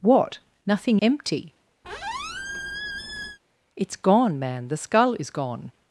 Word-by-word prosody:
What? 245 +5 +5 0.3
Nothing? 205 +2 +3
Empty? 265 +8 +1 2.2
It's 195 - -4
gone, 200 - +5
man, 125 -2 -5
the 155 - -2
skull 230 +10 +4
is 150 -10 -7
gone! 130 -6 -6
200 Hz, 100 wpm, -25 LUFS, 140-235 Hz, 2.2 s, What